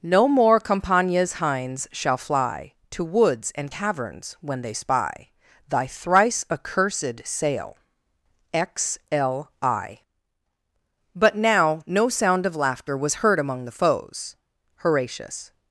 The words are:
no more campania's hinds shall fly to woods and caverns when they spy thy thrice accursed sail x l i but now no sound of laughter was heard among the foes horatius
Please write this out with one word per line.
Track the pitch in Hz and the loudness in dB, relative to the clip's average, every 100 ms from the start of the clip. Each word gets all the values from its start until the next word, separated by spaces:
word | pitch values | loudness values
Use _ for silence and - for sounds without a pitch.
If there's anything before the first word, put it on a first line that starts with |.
no | 170 185 269 | 4 4 6
more | 277 226 220 | 6 6 4
campania's | - 196 190 180 185 180 180 | 4 -2 2 2 4 0 0
hinds | - 160 131 127 131 - | -2 -2 -2 -6 -10 -10
shall | - 147 127 | -4 -2 -2
fly | - 143 123 69 - _ _ | 0 0 0 -6 -14 _ _
to | - | -8
woods | 165 208 208 117 - | -2 4 4 2 -6
and | - 143 | -8 -10
caverns | - 208 202 113 82 - - | -4 -4 -4 -8 -10 -16 -14
when | 147 131 | -8 -6
they | 120 | -6
spy | 107 - 131 82 - - _ _ _ _ | -8 0 0 0 -8 -20 _ _ _ _
thy | 131 127 | -2 -2
thrice | - 175 185 226 - - | -8 4 4 6 0 -4
accursed | 160 - - 190 - 139 117 | -6 -2 0 0 -2 -6 -8
sail | - - 151 123 - - _ _ _ _ _ _ _ | -10 -2 -2 -2 -6 -16 _ _ _ _ _ _ _
x | - 185 - - - _ | -4 -4 -4 -6 -6 _
l | 147 135 131 147 _ | 0 0 -2 -8 _
i | 131 107 - 104 _ _ _ _ _ _ _ _ _ _ _ | -2 -2 -6 -16 _ _ _ _ _ _ _ _ _ _ _
but | 180 208 | 2 2
now | 208 220 208 160 156 - | 4 2 4 4 2 0
no | 190 240 | 0 2
sound | - 202 185 | 2 2 2
of | 185 | 0
laughter | 160 135 127 - | 0 -2 -2 -6
was | 139 147 - | -4 -2 0
heard | 220 180 | 2 2
among | 139 127 | 0 -6
the | 123 | -10
foes | - 170 117 - - - - _ _ _ _ | 0 2 2 -4 -14 -14 -16 _ _ _ _
horatius | 175 147 127 - - - - _ _ | 0 0 -2 -10 -12 -14 -16 _ _